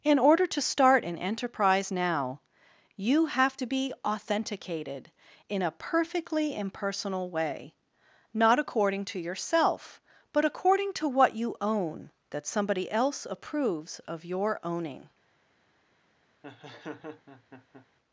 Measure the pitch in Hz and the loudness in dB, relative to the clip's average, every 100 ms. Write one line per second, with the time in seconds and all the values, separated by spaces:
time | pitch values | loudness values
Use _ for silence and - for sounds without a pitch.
0 | 294 285 262 330 359 - - - 262 262 | 4 6 6 6 4 0 -4 4 6 6
1 | 170 170 185 226 240 - 196 190 190 185 | 2 -4 -4 -4 -8 0 4 4 0 -2
2 | 180 160 127 135 _ _ _ _ _ - | 0 0 -2 -6 _ _ _ _ _ -6
3 | 202 294 311 254 262 - 240 269 262 - | 2 2 2 2 0 -2 -4 -2 -4 -4
4 | 202 214 - 214 220 202 - 165 139 139 | -4 -4 -2 -4 -2 -8 -6 -8 -6 -10
5 | - _ - - _ 196 175 - - 330 | -12 _ -20 -20 _ -2 -2 -4 -2 0
6 | 320 349 330 311 302 - 196 - 196 196 | 0 -4 -2 -2 -2 -2 -6 -4 -6 -4
7 | 202 190 180 170 160 - 147 _ _ _ | -4 -4 -2 -2 -2 -4 -12 _ _ _
8 | _ _ _ 214 226 247 294 233 202 196 | _ _ _ 2 4 4 2 2 2 0
9 | 196 190 165 190 - 330 262 98 - - | -6 -6 -6 -6 0 4 4 2 -8 -20
10 | _ _ _ 294 302 - 370 381 403 370 | _ _ _ 0 0 2 4 4 2 -2
11 | 311 254 247 220 233 - 208 220 165 - | -2 4 4 4 -6 -2 -2 0 -2 -6
12 | 143 _ _ 147 - 220 202 190 185 214 | -14 _ _ -8 -4 -2 0 -2 -2 0
13 | 269 277 - 185 - 302 262 160 160 - | 0 -2 -8 -10 -6 -2 0 -2 -6 -14
14 | - 165 170 185 208 - 170 170 160 131 | -10 -10 -6 -2 -2 -2 -4 -4 -4 -10
15 | - _ _ _ _ _ _ _ _ _ | -18 _ _ _ _ _ _ _ _ _
16 | _ _ _ _ 143 120 147 123 160 147 | _ _ _ _ -20 -18 -20 -16 -14 -12
17 | 156 156 - 135 _ 131 _ 135 120 _ | -14 -18 -20 -20 _ -20 _ -20 _ _
18 | _ | _